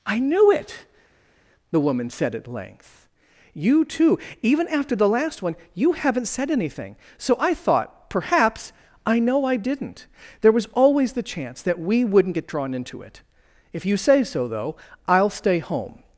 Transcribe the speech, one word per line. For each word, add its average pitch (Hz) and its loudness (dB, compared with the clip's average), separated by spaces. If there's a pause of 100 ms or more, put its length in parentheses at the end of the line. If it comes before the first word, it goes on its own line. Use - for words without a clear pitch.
"I 208 -2
knew 330 4
it," - -2 (840)
the 165 2
woman 123 -2
said 120 -4
at 113 -10
length. 101 -14 (480)
"You, 262 2
too 311 2 (240)
even 302 2
after 285 -2
the 202 2
last 262 -2
one... 170 -4 (160)
You 311 0
haven't 247 -2
said - -6
anything, 143 -4 (200)
so - 0
I 330 0
thought, - -2
perhaps..." 226 0 (320)
"I 233 2
know 262 0
I 254 0
didn't. 247 -8 (360)
There 220 8
was 220 0
always 269 4
the 190 -4
chance 131 -10
that 175 -2
we 226 0
wouldn't 190 4
get 156 -4
drawn 135 -4
into 123 -8
it. 101 -20 (500)
If 170 -10
you 202 2
say 269 4
so, 131 -4
though, 113 -6 (320)
I'll 185 4
stay 185 -2
home." 139 -8 (120)